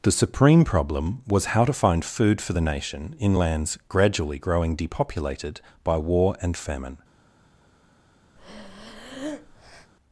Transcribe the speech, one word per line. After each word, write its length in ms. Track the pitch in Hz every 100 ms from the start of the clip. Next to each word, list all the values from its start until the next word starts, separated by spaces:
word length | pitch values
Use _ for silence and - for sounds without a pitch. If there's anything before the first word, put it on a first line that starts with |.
The 80 | 107
supreme 520 | - 117 - 139 165
problem 580 | 160 87 71 73 80 123 -
was 260 | 98 -
how 100 | 110
to 100 | 120
find 300 | 139 101 85
food 380 | - - 107 104
for 140 | -
the 80 | 87
nation 560 | 80 71 - 69 76 160
in 160 | 101
lands 460 | 95 82 78 78 - _
gradually 500 | 95 104 101 76 71
growing 380 | 92 87 82 80
depopulated 880 | 82 - 139 - 73 - 76 - - _
by 140 | - 82
war 400 | 80 90 92 -
and 120 | 87
famine. 440 | 85 - 69 65 67 _ _ _ _ _ _ _ _ _ _ _ _ _ - - 214 208 196 220 220 254 262 294 285 - - - - _ _ _